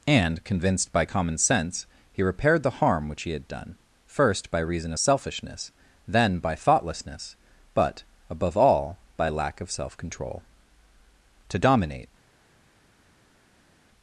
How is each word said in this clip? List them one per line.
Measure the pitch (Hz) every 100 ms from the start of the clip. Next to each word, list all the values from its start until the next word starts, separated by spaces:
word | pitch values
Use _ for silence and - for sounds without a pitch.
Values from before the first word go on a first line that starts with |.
| -
"And, | 143 82 82
convinced | - 92 95 92 -
by | 85
common | 80 101 85 80
sense, | - 120 82 - - _ _
he | -
repaired | 95 92 147 165
the | 131 -
harm | 147 82 76
which | 76
he | 87
had | 78 67
done, | 69 - 90 _ _ _
first | - 131 92 -
by | 85
reason | 82 85 80
of | 78
selfishness, | - 139 78 - - - - _ _ _ -
then | 107 113 90
by | 82
thoughtlessness, | 80 - 156 82 78 - 69 - - _ _ _
but, | - 73 - - _ _
above | 80 87 92
all, | 135 82 71 92 _
by | - 80
lack | 78 73 -
of | 87
self | - 65 -
control. | 87 - 64 - - _ _ _ _ _ _ _ _ _ _
"To | 98
dominate | 127 131 80 65 57 _ _ _ _ _ _ _ _ _ _ _ _ _ _ _ _ _ _ _